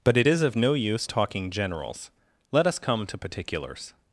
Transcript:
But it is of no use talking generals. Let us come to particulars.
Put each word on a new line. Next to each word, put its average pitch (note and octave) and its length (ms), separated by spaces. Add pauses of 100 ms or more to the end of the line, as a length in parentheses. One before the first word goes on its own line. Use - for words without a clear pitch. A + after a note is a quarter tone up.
But A#2+ 140
it B2 100
is E3 160
of D3 140
no A#2+ 200
use A2 300
talking G2 460
generals. F2+ 580 (440)
Let D#3 120
us F3 140
come A2 280
to - 100
particulars. D#2+ 760 (200)